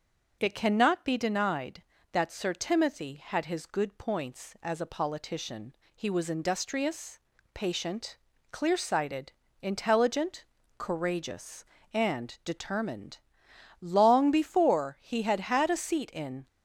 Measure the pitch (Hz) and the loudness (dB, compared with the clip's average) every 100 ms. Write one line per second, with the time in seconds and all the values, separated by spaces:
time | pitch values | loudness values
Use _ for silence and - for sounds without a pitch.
0 | _ _ _ _ 208 - 220 208 254 359 | _ _ _ _ -4 0 0 4 4 4
1 | - 254 226 208 208 151 127 - _ _ | -2 -2 -2 0 0 -2 -6 -14 _ _
2 | _ 180 165 - 196 175 - 339 302 - | _ -2 -2 -2 -4 -4 0 2 2 -2
3 | 143 139 - 180 156 165 - 190 208 _ | -12 -12 -4 -4 -2 -8 -4 -4 -4 _
4 | - 196 131 - - - 170 165 165 - | -4 -4 -4 -10 -20 -12 -8 -6 -6 -2
5 | 151 151 - 165 - 113 110 _ _ _ | -2 -2 -6 -8 -8 -10 -12 _ _ _
6 | 214 180 165 160 160 185 - 269 285 330 | -2 0 0 -2 -2 -2 -4 -2 -2 -4
7 | - - _ _ _ - 190 170 170 208 | -16 -20 _ _ _ -6 -4 -4 -6 -8
8 | - - _ _ _ - 302 349 - 170 | -10 -16 _ _ _ -4 0 0 0 -2
9 | 147 135 135 _ _ _ 190 196 226 220 | 0 -8 -12 _ _ _ -6 -4 2 4
10 | 240 277 339 - _ _ _ _ - 170 | 4 2 -4 -6 _ _ _ _ -4 -2
11 | 175 175 156 92 - - - _ _ 220 | 0 -2 -6 -12 -14 -18 -20 _ _ 0
12 | 220 131 120 - - 165 - 202 214 110 | 0 0 -6 -10 -8 -8 -4 -4 -4 -8
13 | 120 - _ _ _ - - - 175 185 | -12 -18 _ _ _ -20 -20 -14 0 8
14 | 220 254 285 311 311 370 320 170 139 - | 8 8 6 4 2 4 6 4 0 -10
15 | - 233 214 202 185 254 320 349 - 320 | -6 -2 0 -2 2 2 4 0 0 -2
16 | 240 160 143 131 139 _ | -2 -8 -8 -8 -14 _